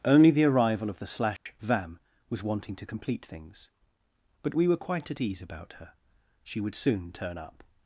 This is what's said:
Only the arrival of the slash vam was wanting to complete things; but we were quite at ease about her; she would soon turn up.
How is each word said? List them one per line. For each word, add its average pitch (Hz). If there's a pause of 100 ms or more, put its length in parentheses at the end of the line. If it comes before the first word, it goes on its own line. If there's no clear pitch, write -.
Only 151
the 151
arrival 113
of 98
the -
slash -
vam 98 (320)
was 107
wanting 104
to 107
complete -
things; - (720)
but -
we 170
were 175
quite 170
at 143
ease 98
about 82
her; - (520)
she -
would 104
soon 95
turn 87
up. 78 (220)